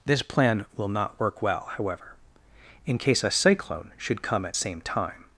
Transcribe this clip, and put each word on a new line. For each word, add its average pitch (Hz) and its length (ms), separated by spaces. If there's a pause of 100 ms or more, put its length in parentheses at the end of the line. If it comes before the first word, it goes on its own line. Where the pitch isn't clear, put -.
This 143 160
plan 113 440 (100)
will 104 120
not 101 320
work 107 220
well, 98 260 (100)
however, 98 380 (720)
in 123 120
case 120 260
a 104 80
cyclone - 680
should - 240
come 101 240
at 87 120
same 85 260
time. - 440 (120)